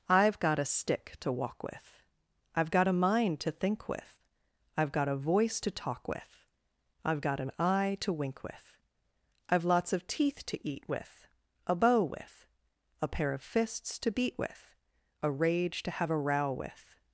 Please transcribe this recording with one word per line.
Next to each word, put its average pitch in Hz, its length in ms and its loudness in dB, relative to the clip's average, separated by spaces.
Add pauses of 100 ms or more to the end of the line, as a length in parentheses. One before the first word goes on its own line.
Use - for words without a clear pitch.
'I've 202 320 6
got 156 200 2
a 143 60 0
stick - 560 -4
to 139 100 0
walk 127 320 -4
with. - 380 -12 (540)
I've 165 160 0
got 185 160 4
a 190 60 2
mind 185 480 2
to 165 100 -2
think 208 360 -4
with. - 320 -10 (560)
I've 156 160 0
got 143 160 0
a 139 80 0
voice 175 460 2
to 202 100 -2
talk - 360 -6
with. - 380 -10 (580)
I've 151 180 -2
got 139 180 -2
an 135 180 -4
eye 196 440 2
to 190 120 -2
wink 143 300 -4
with. - 360 -14 (720)
I've 175 160 2
lots 175 280 2
of 180 140 -2
teeth - 380 -2
to - 240 -6
eat - 180 -8
with, - 400 -6 (400)
A 180 80 2
bow 226 280 4
with, - 420 -8 (560)
A 151 60 0
pair 143 260 -2
of 135 80 -6
fists - 580 -4
to 226 120 0
beat 247 260 -2
with, - 380 -8 (480)
A 151 80 2
rage 165 520 0
to 175 80 -4
have 160 200 -2
a 156 60 2
row 143 340 0
with. - 480 -10 (140)